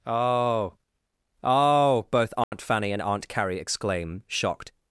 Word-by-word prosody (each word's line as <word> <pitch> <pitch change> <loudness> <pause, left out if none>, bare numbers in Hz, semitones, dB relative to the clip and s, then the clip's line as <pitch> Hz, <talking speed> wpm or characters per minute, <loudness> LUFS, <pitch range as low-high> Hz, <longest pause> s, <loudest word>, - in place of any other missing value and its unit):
"Oh, 120 -3 +1 0.7
oh!" 140 -2 +5
both 115 -3 +2
Aunt 120 - -3
Fanny 105 -2 0
and 100 +1 -3
Aunt 100 -1 -3
Carrie 95 -2 -2
exclaim, 90 -2 -4
shocked. - - -3
115 Hz, 120 wpm, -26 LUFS, 100-125 Hz, 0.7 s, oh